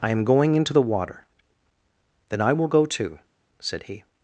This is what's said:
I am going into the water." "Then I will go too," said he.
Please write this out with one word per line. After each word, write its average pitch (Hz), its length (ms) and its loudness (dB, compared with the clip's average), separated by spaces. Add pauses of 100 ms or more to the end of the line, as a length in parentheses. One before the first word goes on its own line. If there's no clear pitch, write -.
I 107 80 -2
am 110 160 0
going 143 300 4
into 156 180 0
the 143 80 6
water." 107 460 -4 (1000)
"Then 104 120 -4
I 117 120 4
will 160 140 0
go 156 200 2
too," 82 340 -8 (380)
said - 260 -10
he. 98 200 -16 (200)